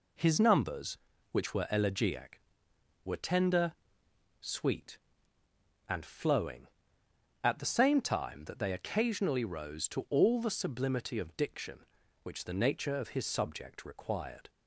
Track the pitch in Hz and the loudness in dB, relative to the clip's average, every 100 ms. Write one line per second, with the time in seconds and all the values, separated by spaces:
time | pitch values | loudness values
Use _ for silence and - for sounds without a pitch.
0 | _ - 170 160 226 175 82 69 71 - | _ 2 2 6 6 6 4 -4 -8 -12
1 | _ _ _ 107 - 98 - 104 104 95 | _ _ _ -2 0 -2 0 2 2 2
2 | 101 65 64 - _ _ _ _ _ _ | 0 0 -10 -20 _ _ _ _ _ _
3 | 185 180 - 180 185 175 170 - _ _ | -6 -4 0 2 4 2 0 -6 _ _
4 | _ _ _ _ - - 147 - - - | _ _ _ _ -10 -2 -2 -2 -6 -20
5 | _ _ _ _ _ _ _ _ - 92 | _ _ _ _ _ _ _ _ -4 -4
6 | - - 160 135 80 64 - _ _ _ | -4 -4 2 2 0 -8 -18 _ _ _
7 | _ _ _ _ 120 - - - 269 294 | _ _ _ _ 0 0 -2 4 4 4
8 | - 87 64 71 76 - 98 92 - 208 | 2 -2 -2 -8 -12 -4 -2 -2 -2 0
9 | 240 208 185 131 110 80 73 78 - - | 0 0 0 0 -2 -4 -6 -6 -4 -4
10 | - 135 202 240 226 - 165 127 131 127 | 0 4 6 4 -2 -2 -4 -2 0 -2
11 | - 113 85 - 147 - - - - _ | -2 -4 -4 -2 -4 -4 -12 -12 -20 _
12 | _ _ - - - 90 120 156 147 139 | _ _ -12 -8 -4 0 0 0 -4 -4
13 | 113 135 - - 87 - 71 - 71 - | -4 -6 -4 -2 -4 -6 -12 -14 -16 -12
14 | - 98 67 60 - _ | -4 -4 -4 -12 -18 _